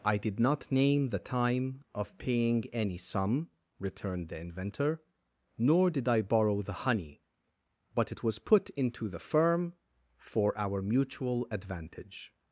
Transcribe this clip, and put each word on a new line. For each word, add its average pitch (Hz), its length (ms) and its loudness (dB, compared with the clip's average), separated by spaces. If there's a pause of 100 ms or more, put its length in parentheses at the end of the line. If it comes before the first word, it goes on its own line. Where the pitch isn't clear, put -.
"I 104 140 2
did 104 220 -2
not 135 320 0
name 139 380 4
the 120 100 -2
time 127 680 -2 (100)
of 104 220 -4
paying 117 560 2
any 107 240 -2
sum," 107 540 0 (280)
returned 92 500 -4
the 82 100 -8
inventor, 95 640 -4 (560)
"nor 170 320 4
did 127 180 -2
I 117 140 4
borrow 107 400 2
the 98 100 -6 (120)
honey, 92 360 -2 (760)
but 117 160 2
it - 120 -8
was 113 160 0
put 196 320 2
into 117 380 -2
the 87 100 -6
firm 170 560 0 (420)
for - 400 0
our 98 240 -2
mutual 123 680 -2
advantage. 92 840 -10 (180)